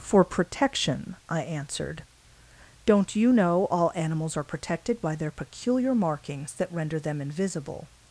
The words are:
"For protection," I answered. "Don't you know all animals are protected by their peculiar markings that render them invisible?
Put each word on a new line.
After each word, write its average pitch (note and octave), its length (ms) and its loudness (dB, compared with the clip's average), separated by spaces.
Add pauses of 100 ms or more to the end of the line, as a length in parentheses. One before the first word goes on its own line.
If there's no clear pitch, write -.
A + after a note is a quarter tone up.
"For F#3+ 240 6
protection," - 880 -2 (140)
I D#3+ 140 -4
answered. D3 600 -8 (840)
"Don't G3+ 280 4
you A3+ 160 6
know F#3 380 4
all E3+ 240 2
animals D#3+ 420 -2
are D3+ 80 -2
protected F3 560 -4
by D#3 160 -2
their D#3 160 -4
peculiar B3+ 640 -2
markings D3 640 -2
that F3+ 180 -4
render D#3+ 260 -4
them D3 220 -4
invisible? D3+ 680 -6 (220)